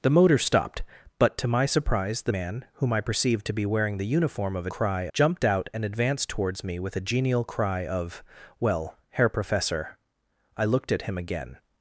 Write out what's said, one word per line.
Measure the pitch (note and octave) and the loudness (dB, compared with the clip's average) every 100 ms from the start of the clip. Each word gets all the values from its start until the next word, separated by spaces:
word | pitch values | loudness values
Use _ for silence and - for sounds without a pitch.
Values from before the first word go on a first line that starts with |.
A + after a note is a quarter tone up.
The | C3 | 6
motor | D#3 F3+ C#3+ | 6 6 6
stopped, | - G#2 C2+ - - - - _ | 4 0 0 -8 -10 -10 -20 _
but | A#2+ - | 2 2
to | B2 | 0
my | A#2+ C3+ | 0 2
surprise | D#3 - G#2+ F#2+ A2+ | 2 2 0 0 -2
the | - | -2
man, | G2 F2 A2 - | -2 -4 -8 -12
whom | _ B2+ | _ 0
I | A2 | 0
perceived | G#2 G#2+ B2+ A2+ - | 0 -2 0 0 -2
to | |
be | G#2+ | -2
wearing | G2+ A2 G#2+ G2 | 0 0 0 -2
the | G2+ | -2
uniform | D3+ E3 - G2 F#2+ | 0 0 -2 -4 -2
of | F2 | -6
a | |
cry, | - G#2+ F#2 F2+ | -2 -2 -2 -4
jumped | - D3+ F3 | 2 2 4
out | A2+ G2 - | 2 2 -2
and | A2+ | -4
advanced | G#2+ G#2+ B2 C#3 - | -4 -2 -2 -2 -4
towards | - F#2+ F#2 | -2 -2 -4
me | F#2+ F2 | -6 -6
with | F#2 F#2+ | -4 -4
a | F#2+ | -2
genial | A#2+ C3 B2 | 0 2 0
cry | A#2 - G2+ F#2 | -2 -2 0 -2
of: | F2 F#2 F2 - - - - _ | -2 -4 -4 -10 -20 -20 -20 _
"Well, | A#2 E2+ D#2+ - _ | 0 0 -4 -12 _
Herr | - A#2 | 0 2
Professor!" | - G2 G2 - D#2+ - - _ _ _ _ _ - | 2 -2 -2 0 -4 -6 -14 _ _ _ _ _ -2
I | |
looked | G#2+ B2+ - | 2 2 0
at | G2+ | -2
him | - | -2
again. | F#2 F2 E2+ B1+ - _ _ | -6 -4 -6 -6 -14 _ _